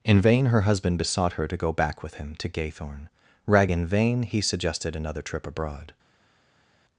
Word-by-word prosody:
In 105 -3 +6
vain 120 +7 +5
her 115 -2 +4
husband 95 -3 +1
besought 90 +2 0
her 80 - -3
to 90 - -5
go 80 -2 -1
back 80 - -2
with - - -12
him 75 +1 -12
to - - -6
Gaythorne; 75 -3 -9 0.4
rag 100 -2 +6
in 85 -1 -1
vain 115 +6 +2
he 110 -1 -2
suggested 85 -4 -2
another 75 -1 -7
trip - - -8
abroad. 75 -1 -9
85 Hz, 180 wpm, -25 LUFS, 80-105 Hz, 0.4 s, In